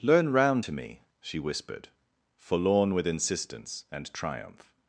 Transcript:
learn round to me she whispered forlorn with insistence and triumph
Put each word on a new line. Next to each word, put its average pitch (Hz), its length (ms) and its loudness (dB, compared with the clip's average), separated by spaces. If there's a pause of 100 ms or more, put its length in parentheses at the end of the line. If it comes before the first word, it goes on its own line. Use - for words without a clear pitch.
learn 156 280 4
round 131 340 4
to - 120 -8
me 62 280 -10 (200)
she - 180 -8
whispered - 500 -8 (480)
forlorn 95 580 2
with 87 120 0
insistence 80 840 -6
and 71 200 -12
triumph 64 640 -10 (140)